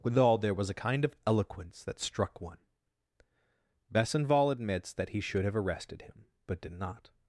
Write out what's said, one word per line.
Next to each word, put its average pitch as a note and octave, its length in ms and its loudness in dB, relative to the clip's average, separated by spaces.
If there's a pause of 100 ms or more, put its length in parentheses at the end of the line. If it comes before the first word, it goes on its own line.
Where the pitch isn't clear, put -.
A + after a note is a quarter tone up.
"Withal A#2+ 340 6
there G#2 160 0
was F#2+ 160 -2
a G2+ 40 -6
kind C3+ 320 0
of C#3 100 -6 (120)
eloquence G2 580 -2
that - 160 -8
struck - 400 -4
one." F2 200 -12 (1300)
Besenval C#3+ 600 2
admits A2 420 -4
that F#2+ 160 -4
he G#2+ 100 -2
should F#2+ 240 0
have G2+ 120 -2
arrested F#2 480 -4
him, - 240 -20 (180)
but F#2 160 -6
did E2+ 100 -12
not. F#2 380 -10 (200)